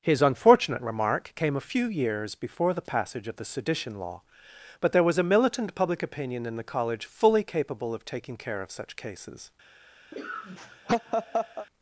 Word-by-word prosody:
His 150 -4 +4
unfortunate 210 - +7
remark 110 -3 -2
came 150 -3 0
a - - -9
few 245 -2 0
years 110 - -2
before 170 +9 -1
the 170 -2 -7
passage 115 -3 -3
of 115 - -8
the - - -10
sedition 130 -10 -4
law, 90 -1 -10 0.6
but - - +1
there 180 -1 +7
was 170 +1 +3
a 180 - +5
militant 220 +2 +3
public 175 -2 -1
opinion 125 -4 -6
in 115 -1 -6
the 115 - -7
college 115 -3 -3
fully 220 -1 +4
capable 135 -9 -4
of 110 - -10
taking 125 -3 -9
care 105 -3 -6
of 95 - -12
such - - -11
cases. - - -13
135 Hz, 160 wpm, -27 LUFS, 115-180 Hz, 0.6 s, unfortunate